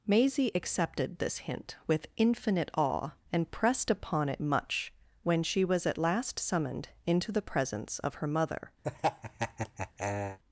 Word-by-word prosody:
Maisie 255 +4 +5
accepted 180 - 0
this - - -1
hint - - -7
with 160 -1 +1
infinite 225 -7 +3
awe 140 -1 +1 0.2
and 170 -1 +1
pressed 235 +2 +3
upon 155 -8 0
it 135 - -3
much 145 -2 0 0.3
when 170 -1 +3
she 190 +4 +3
was 180 -2 +2
at - - +1
last 170 +10 +1
summoned 160 -7 -1 0.2
into 175 +5 +2
the 215 0 +2
presence 130 - -2
of 145 0 -3
her 150 - -3
mother. 160 +2 -1
170 Hz, 135 wpm, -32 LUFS, 150-215 Hz, 0.3 s, Maisie